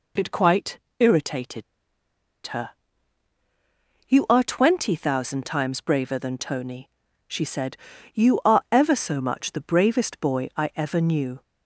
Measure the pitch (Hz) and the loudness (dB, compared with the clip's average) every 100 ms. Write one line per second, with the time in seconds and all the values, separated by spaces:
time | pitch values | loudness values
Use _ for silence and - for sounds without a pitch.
0 | _ - 190 - 175 190 - - _ _ | _ -6 -6 2 2 2 -2 -16 _ _
1 | 240 170 - 135 123 113 - _ _ _ | 2 2 0 -8 -8 -14 -16 _ _ _
2 | _ _ _ _ - 123 113 _ _ _ | _ _ _ _ -10 -10 -10 _ _ _
3 | _ _ _ _ _ _ _ _ _ _ | _ _ _ _ _ _ _ _ _ _
4 | _ 269 - 247 - - 269 359 - 165 | _ 2 4 2 2 2 2 2 -2 -2
5 | 151 135 123 135 - 151 131 131 - 143 | -2 -2 -4 -6 -4 -4 -4 -4 0 0
6 | 131 131 131 127 - 135 127 127 - _ | 0 -4 -4 -8 -6 -6 -8 -12 -16 _
7 | _ _ _ - 156 - 131 - - - | _ _ _ -6 -6 -4 -6 -8 -20 -20
8 | - - 233 254 - 220 - 247 302 277 | -12 2 2 4 4 2 4 2 4 0
9 | - 143 127 - - 151 - 165 208 233 | -2 -4 -2 -4 -6 -10 0 2 4 0
10 | - - 147 131 131 - 151 - 156 170 | -4 -4 -2 -2 -4 -4 -4 -4 -2 0
11 | 165 156 131 127 _ _ | 0 0 -2 -8 _ _